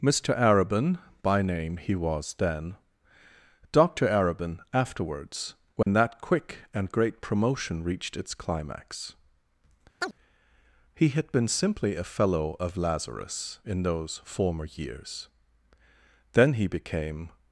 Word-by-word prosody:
Mister 145 +1 +4
Arabin 110 - +5 0.2
by 100 +1 +4
name 85 -2 -2
he 100 - -2
was 80 -5 -2
then; 85 0 -2 1.0
Doctor 160 +2 +6
Arabin 85 -5 +1 0.2
afterwards, 90 - -2 0.2
when 100 -3 +3
that 115 +2 +4
quick - - -1
and 95 -3 -3
great 115 0 +1
promotion 105 -6 0
reached 85 +1 -4
its - - -5
climax. 75 -5 -7 1.8
He 160 - +5
had 155 +2 -2
been 120 -4 +3
simply 155 - +1
a 85 - -4
Fellow 85 -7 0
of 90 -2 -4
Lazarus 85 -4 -3
in 90 0 -3
those 80 -2 -2
former 85 -5 -2
years. - - -9 1.0
Then 125 +6 +8
he 110 -7 +1
became 80 -1 -5
95 Hz, 115 wpm, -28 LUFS, 80-115 Hz, 1.8 s, Then